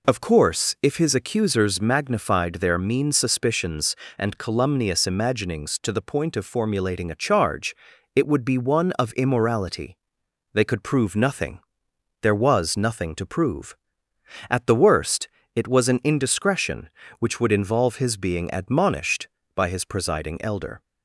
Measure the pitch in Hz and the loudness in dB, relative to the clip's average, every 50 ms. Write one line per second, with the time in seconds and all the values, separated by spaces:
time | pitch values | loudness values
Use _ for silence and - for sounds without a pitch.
0 | _ - 123 - - - 233 220 135 85 - - - - - _ - 143 - - | _ 2 0 2 2 4 6 6 6 6 4 0 -4 -4 -2 _ 0 0 2 2
1 | 170 147 131 127 - - - 214 220 180 131 117 104 104 92 92 107 113 127 147 | 0 2 2 0 -2 0 0 0 0 2 4 4 4 2 2 0 0 0 0 0
2 | 147 131 123 104 - - 101 90 87 87 85 87 98 90 85 87 92 104 120 131 | 0 -2 -4 -4 0 0 2 2 2 -2 -2 -2 0 2 2 2 0 -2 -2 0
3 | 143 147 139 - - 117 - - - 120 110 - - 87 80 76 76 - - - | 0 0 0 0 0 0 -2 0 0 -2 -2 -2 -4 -4 -4 -2 -4 -4 -4 -6
4 | - - - - 98 104 - _ - - 110 117 127 147 143 131 117 98 85 - | -12 -18 -8 -4 -4 -4 -4 _ -6 -2 0 0 0 0 0 0 0 0 0 0
5 | - 95 90 98 110 123 135 110 101 90 85 76 73 - - - - - 101 92 | 0 0 0 0 0 -2 -2 -2 -4 -6 -6 -6 -6 -8 -8 -6 -4 -4 -4 -4
6 | - - - 143 151 165 - 113 95 - - 123 110 110 104 98 92 92 90 87 | -6 -2 -4 -2 -2 -2 -4 -6 -8 -4 -4 -2 -2 0 0 -2 -2 -2 -4 -4
7 | 90 85 80 - - - 208 208 147 82 71 - - - - _ - - - _ | -6 -8 -6 -8 -2 0 2 2 2 0 -2 -4 -8 -10 -10 _ -20 -20 -20 _
8 | _ _ _ 139 139 147 147 139 117 127 131 127 120 131 147 160 175 185 - - | _ _ _ 2 2 4 0 0 2 0 -2 0 0 2 2 2 2 0 0 -2
9 | 127 107 - - 131 135 131 117 110 117 117 107 95 85 - - 73 - - _ | -2 -2 0 0 0 2 2 2 2 2 0 -2 -4 -4 -6 -10 -12 -14 -14 _
10 | _ _ _ _ _ _ _ _ _ _ _ 104 107 - 123 101 - - 147 131 | _ _ _ _ _ _ _ _ _ _ _ 2 2 2 0 -4 -2 0 2 2
11 | 113 95 - 107 117 135 - - 80 65 85 - _ _ _ _ _ _ _ _ | 2 2 2 0 0 0 0 -4 -8 -8 -8 -14 _ _ _ _ _ _ _ _
12 | _ _ _ _ - 110 104 101 117 143 135 98 85 80 - 107 101 113 113 - | _ _ _ _ 0 0 2 4 4 4 4 2 0 -2 -2 -2 -2 -2 -2 -4
13 | 87 80 80 - 98 - - 165 165 127 85 69 - - - _ _ _ _ _ | -6 -6 -6 -8 -10 -6 -2 -2 -2 -2 -2 -6 -12 -16 -20 _ _ _ _ _
14 | _ _ _ _ _ _ - - - - 123 123 _ - 117 117 170 214 160 80 | _ _ _ _ _ _ -20 -20 -6 -4 -4 -2 _ 2 4 6 6 6 6 4
15 | - - - - - - _ _ _ _ _ 117 113 117 127 127 120 127 127 123 | 2 -2 -4 -4 -6 -12 _ _ _ _ _ -4 -2 4 2 4 4 4 0 2
16 | - 147 156 143 131 123 - - - 196 190 - - - 67 57 - - _ _ | 2 0 0 0 0 -2 -2 0 0 0 0 0 -2 -6 -6 -8 -10 -16 _ _
17 | - - - _ 117 113 - - 120 110 107 101 101 92 113 117 127 123 - - | -20 -20 -6 _ -2 -2 0 0 2 2 4 2 2 0 2 2 2 2 0 0
18 | 131 123 110 101 95 92 87 85 87 - - 92 95 - 123 151 190 190 95 69 | -2 -2 -2 -2 -2 -2 -2 -2 -2 -4 -4 -6 -4 0 0 2 2 2 0 -2
19 | - - - - - _ _ _ _ _ _ - 95 87 92 90 - _ - 98 | -2 -4 -4 -4 -6 _ _ _ _ _ _ -2 -2 -2 -2 -6 -6 _ -4 -4
20 | - - 80 78 76 76 82 - - 110 104 95 - - - - _ _ _ _ | -2 -2 -4 -4 -4 -6 -8 -6 -6 -6 -4 -4 -6 -10 -12 -14 _ _ _ _